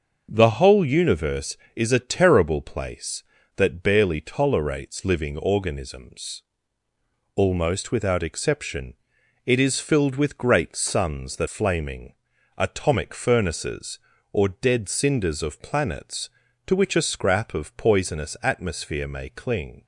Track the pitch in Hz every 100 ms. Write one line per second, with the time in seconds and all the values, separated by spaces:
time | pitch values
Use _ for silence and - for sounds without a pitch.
0 | _ _ - 107 113 107 190 208 147 151
1 | 170 85 78 69 - - _ - 113 127
2 | _ - 180 123 78 76 - - 65 58
3 | - - _ _ _ - 95 82 101 104
4 | 98 78 - - 143 107 73 69 67 -
5 | 95 85 76 73 92 101 92 71 65 65
6 | 60 - - - _ _ _ _ _ _
7 | _ _ _ - 98 90 85 95 - 120
8 | 101 90 82 - - 147 - 76 64 -
9 | _ _ _ _ - 123 135 - - 156
10 | 143 127 147 - 123 101 - - - 117
11 | 87 71 65 - 80 - 104 85 71 65
12 | 62 _ _ _ _ - 98 - - 117
13 | - - - 120 92 - 64 50 - -
14 | _ _ _ 104 101 92 123 123 98 -
15 | 139 139 87 76 78 - - 143 131 69
16 | - - - _ _ _ - 190 196 170
17 | - - 101 95 - 80 76 - 113 98
18 | 90 80 73 - 127 - 90 - - 73
19 | 69 69 65 - - 117 67 62